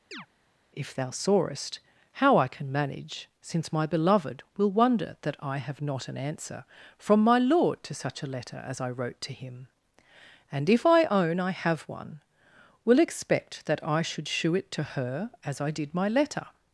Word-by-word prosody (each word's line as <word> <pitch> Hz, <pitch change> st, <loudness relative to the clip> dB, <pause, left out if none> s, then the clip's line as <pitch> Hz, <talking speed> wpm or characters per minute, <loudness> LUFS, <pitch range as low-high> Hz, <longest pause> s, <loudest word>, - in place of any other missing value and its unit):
If 140 Hz, -2 st, -9 dB
thou 130 Hz, -1 st, -4 dB
sawest, 200 Hz, +8 st, 0 dB, 0.4 s
'How 270 Hz, -3 st, +6 dB
I 150 Hz, -, +4 dB
can 140 Hz, 0 st, -10 dB
manage, 145 Hz, +2 st, -5 dB
since 165 Hz, -1 st, -5 dB
my 155 Hz, 0 st, +1 dB
beloved 170 Hz, -, +2 dB, 0.2 s
will 205 Hz, 0 st, +3 dB
wonder 235 Hz, +2 st, +3 dB
that 150 Hz, -2 st, -3 dB
I 135 Hz, -1 st, -5 dB
have 145 Hz, +1 st, -8 dB
not 140 Hz, -4 st, -5 dB
an -, -, -10 dB
answer 145 Hz, +4 st, -8 dB, 0.3 s
from 210 Hz, 0 st, +4 dB
my 240 Hz, +1 st, +7 dB
Lord 310 Hz, +8 st, +3 dB
to 155 Hz, -, -10 dB
such 135 Hz, 0 st, -8 dB
a 145 Hz, -, -7 dB
letter 125 Hz, -2 st, -10 dB
as 130 Hz, -1 st, -9 dB
I 130 Hz, -1 st, -4 dB
wrote 125 Hz, -1 st, -7 dB
to 135 Hz, -, -6 dB
him; 130 Hz, 0 st, -15 dB, 0.8 s
and 140 Hz, +6 st, -4 dB
if 235 Hz, +6 st, +5 dB
I 335 Hz, -1 st, +8 dB
own 185 Hz, -3 st, +2 dB
I 185 Hz, +1 st, -1 dB
have 165 Hz, -2 st, -1 dB
one, 155 Hz, -6 st, -13 dB, 0.6 s
will 240 Hz, +7 st, +7 dB
expect 335 Hz, -, -1 dB
that 150 Hz, -2 st, -1 dB
I 155 Hz, 0 st, 0 dB
should 165 Hz, -2 st, -5 dB
shew 165 Hz, 0 st, +1 dB
it 190 Hz, -, -2 dB
to 155 Hz, -, -4 dB
her, 140 Hz, -, -6 dB
as 145 Hz, -1 st, -6 dB
I 145 Hz, +1 st, -2 dB
did 155 Hz, -2 st, -6 dB
my 185 Hz, +3 st, 0 dB
letter? 285 Hz, +7 st, 0 dB
155 Hz, 185 wpm, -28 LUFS, 140-205 Hz, 0.8 s, I